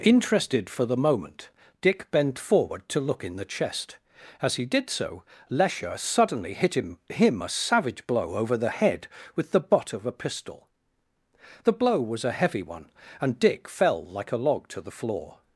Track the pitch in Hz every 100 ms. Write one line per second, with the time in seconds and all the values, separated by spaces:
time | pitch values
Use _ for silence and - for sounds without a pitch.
0 | 208 240 - 202 - 120 92 - 120 123
1 | 151 120 73 - - _ - _ 185 190
2 | - 156 143 131 - 196 90 90 - 156
3 | 135 - 92 92 98 - 143 - - -
4 | _ _ - - 131 - 127 277 262 -
5 | 92 92 _ - - 131 185 - 87 90
6 | - - 226 131 85 98 180 - 95 82
7 | _ - 220 117 - - - 233 135 104
8 | - 120 82 98 113 120 113 - 214 85
9 | - - - - - 190 - 180 - 104
10 | 113 - 143 - - 73 _ _ _ _
11 | _ _ _ _ - - - 226 247 202
12 | 110 113 123 104 175 107 82 85 - _
13 | - - 135 123 214 - - - 180 85
14 | 85 98 101 120 135 113 _ - 87 -
15 | 117 98 78 - _